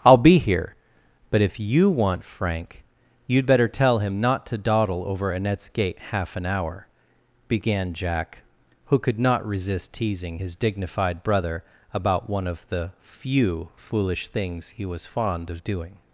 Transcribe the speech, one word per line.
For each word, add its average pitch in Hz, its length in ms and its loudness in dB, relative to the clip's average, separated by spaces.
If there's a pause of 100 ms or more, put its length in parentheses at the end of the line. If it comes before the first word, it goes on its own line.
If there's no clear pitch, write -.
"I'll 127 140 10
be 160 220 8
here, 85 380 -2 (520)
but 104 140 4
if 98 160 -2
you 123 300 2
want 101 340 0
Frank, - 580 -6 (460)
you'd 131 180 2
better 123 220 4
tell 123 320 2
him 101 200 -2
not 123 280 0
to 117 100 -6
dawdle 101 480 0
over 95 260 -2
Annette's 98 380 -4
gate 95 300 -4 (100)
half 98 260 -6
an 90 100 -6
hour," 92 420 -4 (600)
began 98 460 -2
Jack, 85 460 -4 (460)
who 139 120 2
could 113 220 -2
not 123 260 0
resist 98 480 -4
teasing 90 460 -6
his 90 180 -8
dignified 95 680 -4
brother 85 420 -2 (300)
about 95 360 -2
one 98 180 -2
of 85 220 -6
the 87 220 -4 (100)
few 101 760 -2
foolish 95 540 -2
things 87 400 -6
he 101 160 -10
was 87 200 -8
fond 87 440 -4
of 82 140 -10
doing. 95 360 -6 (140)